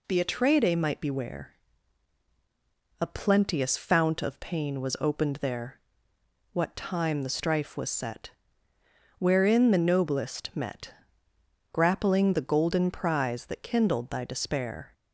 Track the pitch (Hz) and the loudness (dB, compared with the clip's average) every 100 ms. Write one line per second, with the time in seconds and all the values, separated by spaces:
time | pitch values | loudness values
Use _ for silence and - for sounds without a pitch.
0 | - 180 175 - 254 311 208 170 156 - | 0 -2 0 0 2 4 4 2 0 -2
1 | 147 135 120 71 143 _ _ _ _ _ | -4 -4 -6 -10 -14 _ _ _ _ _
2 | _ _ _ _ _ _ _ _ _ _ | _ _ _ _ _ _ _ _ _ _
3 | - - - 202 202 151 127 - - 170 | -8 -4 2 2 2 0 -2 -2 2 4
4 | 160 160 - - - 165 147 139 131 - | 4 0 -4 -6 -6 -4 -2 -4 -4 -2
5 | 151 147 151 139 135 123 123 - _ _ | -2 0 -2 0 -4 -4 -6 -12 _ _
6 | _ _ _ _ _ 175 165 - - 175 | _ _ _ _ _ -4 -4 -6 -6 -2
7 | 165 147 135 - 165 156 143 - 127 - | 0 -2 -2 -4 0 -2 -2 -6 -6 -4
8 | 117 110 - _ _ _ _ _ _ _ | -6 -10 -16 _ _ _ _ _ _ _
9 | _ _ 180 185 196 233 247 185 170 185 | _ _ 2 4 4 6 6 4 4 4
10 | 160 139 120 - - - 117 - - - | 2 -2 -2 -8 -10 -6 -6 -8 -18 -20
11 | _ _ _ _ _ _ _ - 165 185 | _ _ _ _ _ _ _ 0 2 2
12 | 202 190 196 170 - 151 165 180 180 - | 2 4 4 2 0 0 2 2 0 -2
13 | 175 156 127 120 - - - 233 220 123 | -2 0 -2 -4 -8 -12 -4 0 2 0
14 | 123 127 127 131 - 143 123 80 - _ | -2 -8 -6 -6 -4 -4 -4 -8 -14 _
15 | _ | _